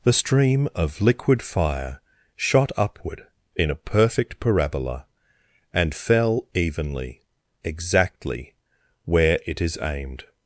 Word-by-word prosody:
The 120 - +5
stream 135 +3 +4
of 80 -1 -3
liquid 120 +3 +3
fire 70 -4 -3 0.4
shot 135 0 +3
upward 105 0 -4 0.3
in 85 - +2
a 75 - -2
perfect 105 +9 +1
parabola, 65 0 -1 0.7
and 85 -4 +1
fell 115 +6 +2
evenly, 75 -7 -4 0.4
exactly, 85 +3 -1 0.5
where 80 -1 +4
it - - -5
is 85 -1 -2
aimed. 70 -4 -7
85 Hz, 110 wpm, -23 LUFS, 75-115 Hz, 0.7 s, The